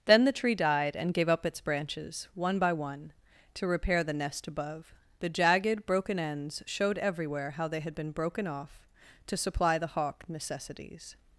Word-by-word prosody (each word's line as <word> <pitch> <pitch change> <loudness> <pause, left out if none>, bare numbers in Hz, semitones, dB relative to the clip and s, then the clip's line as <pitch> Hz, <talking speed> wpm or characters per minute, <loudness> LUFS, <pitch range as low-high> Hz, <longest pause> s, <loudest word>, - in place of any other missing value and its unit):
Then 220 +4 +10
the 275 - +6
tree 245 -3 +2
died 145 -5 +3
and 175 +1 -1
gave 170 -1 +2
up 165 +1 +3
its 170 - -3
branches, 150 +1 -4
one 185 +1 0
by 180 -2 +4
one, 150 -1 -7 0.4
to 195 - -3
repair 175 0 +2
the 155 -1 -3
nest 145 0 -4
above. 155 0 -7 0.3
The 175 - -2
jagged, 190 +6 +4
broken 190 +1 +1
ends 150 -2 -4
showed 200 +1 0
everywhere 155 -7 -2
how 160 +1 -3
they 160 -1 -4
had 165 -1 -7
been 155 -1 -6
broken 170 +6 -3
off 140 -1 -9 0.5
to 200 - -2
supply 170 -2 +2
the 165 0 -3
hawk' 145 -1 -3
necessities. 160 -3 -9
165 Hz, 180 wpm, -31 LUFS, 150-185 Hz, 0.5 s, Then